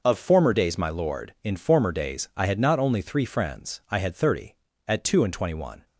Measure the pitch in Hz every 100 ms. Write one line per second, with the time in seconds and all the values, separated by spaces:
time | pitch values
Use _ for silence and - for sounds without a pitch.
0 | 127 117 - 185 151 101 87 85 80 82
1 | 80 69 - _ 110 95 - 160 101 80
2 | 69 67 - - 95 101 135 156 135 110
3 | - 147 120 - 85 58 - - _ 101
4 | 92 - 156 78 110 _ _ _ - 110
5 | - 190 107 - 90 80 67 53 _